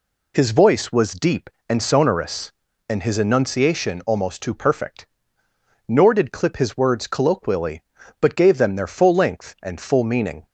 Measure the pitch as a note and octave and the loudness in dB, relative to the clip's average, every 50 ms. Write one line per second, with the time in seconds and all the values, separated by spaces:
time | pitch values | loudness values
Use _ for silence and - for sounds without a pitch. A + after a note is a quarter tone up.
0 | _ _ _ _ _ _ _ - C#3 A2 A2 - - A3 C#3+ A2 - - - A#2+ | _ _ _ _ _ _ _ 0 0 2 4 6 6 6 6 2 -4 -2 0 0
1 | A2+ G#2 - F#2 - E3+ D3+ G2 _ - _ _ _ - A#2 A#2 - - C#3+ C3+ | 0 0 -2 -2 0 0 0 -2 _ -14 _ _ _ -2 -2 -2 0 2 2 4
2 | D#3 C3+ F#2+ E2+ D2+ - - - - - _ _ _ _ _ _ _ - A2 G2+ | 4 2 0 -2 -4 -8 -10 -14 -14 -16 _ _ _ _ _ _ _ -8 -6 -4
3 | - A#2 G#2 A2 G#2 G#2 A#2+ C3 C3+ - - B2+ C3 D#3 E3+ - - G#2 F2 F2 | -4 -4 -2 -2 0 2 2 0 0 -2 0 0 0 0 0 -2 -6 -6 -8 -6
4 | F2 - A2 G#2 F#2+ F#2 - - - A#2+ G#2+ - - C#3 - - - - _ - | -4 -2 -2 -2 -2 -6 -6 -8 -8 -8 -8 -2 -2 -2 -2 -2 -8 -12 _ -20
5 | - _ _ _ _ _ _ _ _ _ _ _ _ _ _ _ _ - A2+ C#3 | -20 _ _ _ _ _ _ _ _ _ _ _ _ _ _ _ _ -2 2 4
6 | F3+ A3 A#3+ G#3 D#3 - - - - E3 - - C3+ A2 - - C3 C3 B2 A#2 | 4 4 4 2 -2 -2 -4 -4 -4 -4 -2 -2 -4 -4 -2 -2 -2 -2 -2 -4
7 | - - - - B2+ D#3 F#3 - - A#2 G2 E2+ E2 E2 D#2 D#2+ _ _ _ _ | -6 -8 -4 -2 -2 -2 -2 -2 -2 -4 -2 -2 -4 -6 -8 -10 _ _ _ _
8 | - - _ _ - C#3+ - - E3+ F#3+ E3+ B2+ B2 G2+ G2 G2 F#2+ - - - | -20 -20 _ _ -2 -2 2 4 4 4 4 4 0 0 0 -4 -6 -8 0 2
9 | F3+ F#3 F3 F#3 F3+ A2+ F2+ - - - - _ - F#2 F2+ F2 - - C#3 C3 | 2 4 4 2 0 0 -2 -8 -18 -20 -20 _ -12 -12 -10 -10 -4 0 0 0
10 | A#2 A2+ A#2+ B2 A2 F2+ D2 D#2 - _ | 0 0 -2 -2 -2 -4 -6 -10 -18 _